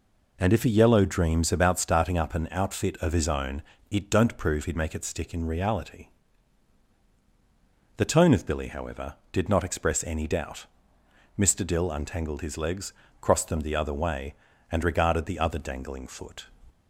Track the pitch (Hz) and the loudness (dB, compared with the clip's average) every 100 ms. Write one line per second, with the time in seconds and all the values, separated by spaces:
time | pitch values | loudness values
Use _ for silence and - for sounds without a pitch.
0 | _ _ _ - 92 110 131 104 113 113 | _ _ _ 0 4 4 4 6 8 8
1 | 92 - 82 82 82 85 90 90 - 82 | 4 2 2 2 2 4 2 2 2 2
2 | 82 87 80 85 80 90 95 - 98 - | 2 0 -2 -4 -4 -2 -4 -2 -4 -2
3 | 87 85 78 71 67 69 - _ _ 101 | -2 0 0 -2 -4 -8 -12 _ _ -6
4 | - 104 117 - 85 76 90 80 80 87 | 2 4 4 2 -2 -2 -2 -4 -4 -6
5 | - - 82 87 82 82 98 104 67 - | -10 -8 -8 -6 -4 -2 -2 -2 -6 -18
6 | - _ _ _ _ _ _ _ _ _ | -20 _ _ _ _ _ _ _ _ _
7 | _ _ _ _ _ _ _ _ _ - | _ _ _ _ _ _ _ _ _ -4
8 | 104 156 175 107 - 69 64 69 62 64 | 2 6 6 6 2 -4 -4 -8 -10 -10
9 | 67 - _ 98 87 98 87 - 82 80 | -10 -12 _ -4 2 2 2 -2 0 0
10 | - 80 78 87 73 - - _ _ _ | -4 -4 -2 -4 -4 -14 -18 _ _ _
11 | _ _ _ - 98 - 87 85 90 73 | _ _ _ 0 0 0 0 0 0 -4
12 | 76 87 78 71 78 76 78 95 - _ | -6 -4 -4 -6 -8 -4 -4 -4 -8 _
13 | _ _ - 92 - 82 76 76 76 71 | _ _ 2 2 2 -4 -2 -2 -2 -2
14 | 85 71 69 - _ _ _ 85 87 82 | -4 -4 -8 -14 _ _ _ 0 0 2
15 | 85 82 80 82 80 78 69 65 67 67 | 2 2 -4 -4 -2 -2 -8 -10 -10 -12
16 | 64 - - - - - - _ | -14 -16 -16 -18 -20 -20 -20 _